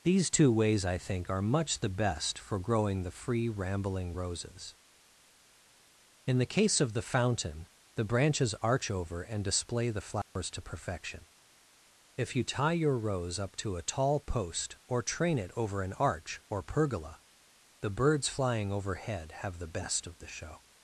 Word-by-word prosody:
These 175 -1 +5
two 150 -6 +8
ways 110 -2 +4
I 90 -1 0
think 90 0 -5
are 95 +1 0
much 150 +9 +2
the 110 -6 -2
best 95 -6 0
for 105 - -4
growing 100 -1 +1
the 90 - -6
free, 115 +4 -1
rambling 95 -3 -3
Roses. 90 -1 -7 1.5
In 130 -1 +3
the 125 - +4
case 205 - +5
of 140 -8 +2
the 115 - -1
fountain, 95 -11 0 0.3
the 115 - +1
branches 135 +2 +4
arch 120 +3 +2
over 90 -3 -4
and 105 -1 -5
display 115 +5 +2
the 100 -8 -5
flowers - - -4
to - - -8
perfection; - - -9 0.9
if - - -3
you 120 -3 +1
tie 155 +9 +2
your 145 -5 +3
Rose 95 -6 -3
up 100 0 -7
to 105 -5 -3
a 85 - -6
tall 140 - +2
post 100 -10 -3
or 125 -1 0
train 165 -2 +2
it 90 -8 -5
over 100 -4 -1
an 95 0 -4
arch - - 0
or - - -3
pergola, 115 - -1 0.6
the 110 - -2
birds 135 +7 +4
flying 115 -7 0
overhead 100 -3 -5
have 95 -4 -6
the 90 - -8
best 80 - -1
of 85 0 -16
the - - -16
show. - - -12
110 Hz, 170 wpm, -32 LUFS, 95-125 Hz, 1.5 s, two